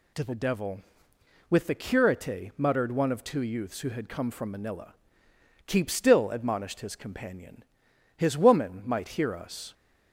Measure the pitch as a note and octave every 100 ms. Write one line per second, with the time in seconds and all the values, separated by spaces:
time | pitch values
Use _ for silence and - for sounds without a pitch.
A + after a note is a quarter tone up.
0 | _ - B2+ A#2 C3 A#2 G2+ F#2+ - _
1 | _ _ _ _ _ E3+ - D3 - B3+
2 | A#3+ B2+ - F#2+ F#2+ - C#3+ C3+ A#2+ B2
3 | C3+ A#2 - D3 A#2 A#2 F#2+ - C#3 A#2
4 | G#2+ - A#3+ - G#2+ G2+ G#2+ F2+ - -
5 | _ _ _ _ _ _ - F#3+ D3+ -
6 | B3+ A3 G#2 A#2 A#2+ G#2 G2 - G#2 -
7 | G#2+ F2+ G2 F#2 F2+ F2+ _ _ _ _
8 | _ _ E3 C#3 A3 G3 G2 F#2 A2+ A#2
9 | F#2 - C#3 F2 F2 - - _ _ _
10 | _